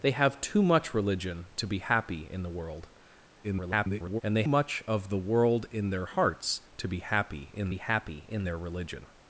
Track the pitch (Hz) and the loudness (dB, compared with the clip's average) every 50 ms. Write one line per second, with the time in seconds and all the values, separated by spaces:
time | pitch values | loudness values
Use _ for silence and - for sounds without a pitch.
0 | - 139 135 - 143 139 139 - - - - 208 202 175 165 156 - - - 113 | 2 0 2 4 2 2 2 0 -8 2 4 4 6 6 6 4 4 2 0 0
1 | 98 101 98 90 92 92 85 85 87 - - - - 95 98 98 - - 120 113 | 2 2 0 0 -2 -6 -6 -6 -10 -8 -6 -6 -4 -2 -2 -4 2 2 2 2
2 | - - 92 78 78 - - 92 90 87 85 90 82 82 76 80 82 - - - | 2 0 -8 -8 -8 -8 -6 -6 -6 -4 -6 -6 -6 -6 -8 -10 -12 -16 -20 -20
3 | - - - - - - - - - 104 98 95 90 87 104 104 101 98 101 104 | -20 -20 -20 -20 -20 -20 -20 -8 -4 -2 -2 -2 0 0 0 0 2 0 -2 -4
4 | - 92 98 113 - 107 107 110 107 156 143 143 143 - - - - - 110 104 | -4 -4 -4 -2 0 2 2 2 4 4 4 4 2 0 -4 -8 -2 0 -2 -2
5 | 95 95 101 98 90 98 113 117 117 117 117 117 110 - - 110 101 98 95 92 | 0 -2 -2 -2 0 2 4 4 6 6 4 2 0 -4 -4 -2 -2 0 -2 -2
6 | 92 - - 190 180 101 80 - - - - - - - - - - 92 90 87 | -4 -2 0 2 2 2 2 0 -4 -4 -4 -6 -8 -16 -12 -8 -6 -4 -4 -4
7 | - - 107 104 101 - 82 71 69 - - 101 101 92 92 95 - - 113 110 | -2 0 0 0 0 -2 -6 -10 -10 -10 -6 -4 -4 -4 -4 -4 -2 -2 -2 -2
8 | - - 80 73 - - 107 104 98 90 85 82 85 85 85 90 90 78 - 64 | -2 -4 -12 -12 -10 -6 -6 -4 -2 -2 -4 -4 -6 -6 -4 -6 -6 -6 -8 -12
9 | 69 - - - - | -12 -18 -20 -20 -20